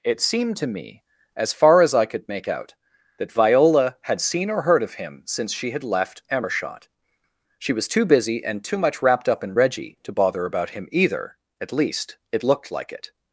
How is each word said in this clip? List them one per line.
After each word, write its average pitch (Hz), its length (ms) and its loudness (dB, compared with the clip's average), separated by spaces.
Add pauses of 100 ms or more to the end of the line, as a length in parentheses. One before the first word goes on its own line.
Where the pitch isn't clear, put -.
It 117 160 -2
seemed 233 380 -2
to 147 100 -4
me, 90 360 -10 (320)
as - 180 -4
far 160 280 6
as 147 120 4
I 113 120 4
could - 220 -8
make 101 200 -8
out, 71 260 -8 (460)
that 104 120 -6
Viola 127 680 4
had 101 180 -2
seen 185 300 -4
or 214 140 -4
heard 160 180 4
of 104 140 -6
him 73 300 -12
since - 280 -6
she 123 180 -6
had 139 120 -8
left 95 480 -2
Amershott. 110 560 -4 (720)
She - 140 -4
was 110 140 -2
too 226 180 2
busy 117 380 2
and 104 220 -6
too 202 140 -6
much 165 240 -2
wrapped 127 260 2
up 113 160 0
in 95 100 -10
Reggie 123 520 -2
to 104 80 -12
bother 92 320 0
about 87 260 -4
him 98 220 -14
either; 110 440 -2 (240)
at - 120 -10
least, - 440 -4 (140)
it 113 140 -4
looked 135 260 0
like 69 220 -10
it. - 180 -18 (220)